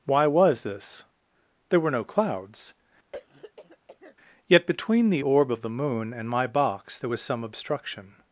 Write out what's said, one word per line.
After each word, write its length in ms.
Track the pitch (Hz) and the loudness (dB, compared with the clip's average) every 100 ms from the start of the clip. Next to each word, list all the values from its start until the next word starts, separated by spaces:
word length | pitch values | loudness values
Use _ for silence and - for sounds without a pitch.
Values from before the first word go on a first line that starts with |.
Why 200 | - 139 | 2 2
was 380 | 151 151 185 120 | 4 6 4 4
this? 400 | 107 98 - - - _ _ _ _ _ _ | -4 -10 -12 -18 -20 _ _ _ _ _ _
There 100 | 175 | 2
were 120 | 160 | 2
no 120 | 127 | -2
clouds. 720 | 107 - 214 98 98 110 - _ _ _ _ - _ - 427 - - 320 - - 359 _ _ _ _ | 0 -2 0 -4 -8 -12 -12 _ _ _ _ -18 _ -20 -20 -20 -20 -20 -20 -20 -20 _ _ _ _
Yet, 200 | 175 175 | 4 4
between 440 | - - 226 226 | -6 0 2 4
the 140 | 160 | 2
orb 280 | 139 143 135 | 2 2 2
of 120 | 113 | -2
the 80 | 113 | -4
moon 440 | 117 147 113 110 | -4 -4 -4 -6
and 160 | 120 113 | -8 -4
my 160 | 120 127 | -2 0
box, 540 | 143 135 98 - - | 0 0 -2 -12 -10
there 120 | 123 | -6
was 140 | 117 | -4
some 220 | - 120 | -4 -6
obstruction. 720 | 113 - - 147 - - 98 - _ | -6 -12 -8 -8 -6 -14 -18 -20 _